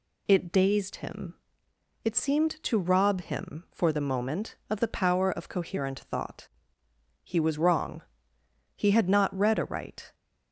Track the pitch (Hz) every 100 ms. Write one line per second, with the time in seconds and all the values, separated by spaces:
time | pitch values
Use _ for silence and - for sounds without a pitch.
0 | _ _ - 196 180 190 190 208 190 -
1 | - - 160 - _ _ _ _ _ _
2 | 226 - - 294 311 - - 220 175 185
3 | 202 190 - 127 - 165 - - 170 156
4 | 143 127 123 165 226 - _ 208 226 -
5 | 185 180 190 175 - 180 170 156 135 135
6 | - 127 - - - _ _ _ _ _
7 | _ _ - 170 156 151 170 156 69 76
8 | - _ _ _ _ _ _ _ 202 214
9 | 180 202 196 190 208 214 135 78 - -
10 | - _ _ _ _